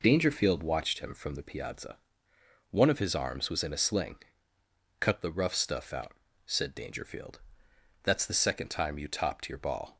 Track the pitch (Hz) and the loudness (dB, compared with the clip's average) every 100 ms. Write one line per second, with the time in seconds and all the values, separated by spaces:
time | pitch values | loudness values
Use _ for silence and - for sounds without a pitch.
0 | 110 156 156 - 101 82 80 80 - - | 8 8 6 4 4 4 2 0 0 -4
1 | - - 78 69 - - 67 - - - | -6 -8 -6 -6 -8 -8 -8 -8 -14 -14
2 | _ _ _ _ _ _ _ 95 143 147 | _ _ _ _ _ _ _ 6 6 6
3 | 95 78 64 64 - 82 78 76 - 101 | 0 0 -2 -4 -4 -2 -4 -2 0 0
4 | 85 - - _ _ _ _ _ _ _ | -2 -10 -20 _ _ _ _ _ _ _
5 | - 101 85 82 90 - - 67 - 65 | 0 0 -4 -2 -2 -2 -2 -4 -6 -8
6 | 55 - _ _ - - - - - - | -8 -16 _ _ -6 -4 -4 -6 -10 -10
7 | - - - - - - _ _ _ _ | -10 -10 -12 -16 -20 -20 _ _ _ _
8 | - 95 - 98 - - 80 - 76 73 | 0 0 0 2 2 0 -6 -2 -2 -2
9 | 71 - 76 - - - 71 58 - | -6 -2 -2 -2 -10 -6 -4 -4 -6